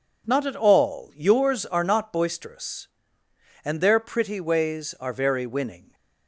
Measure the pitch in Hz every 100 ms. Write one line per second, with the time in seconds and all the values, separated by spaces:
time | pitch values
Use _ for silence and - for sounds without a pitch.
0 | _ _ 214 262 277 220 214 185 113 78
1 | 64 147 160 240 269 247 - 175 175 214
2 | 208 165 170 - 92 76 - - - _
3 | _ _ _ _ _ _ 147 160 185 220
4 | 226 233 190 202 160 165 160 156 151 -
5 | 127 117 135 131 127 131 127 87 _ _
6 | _ _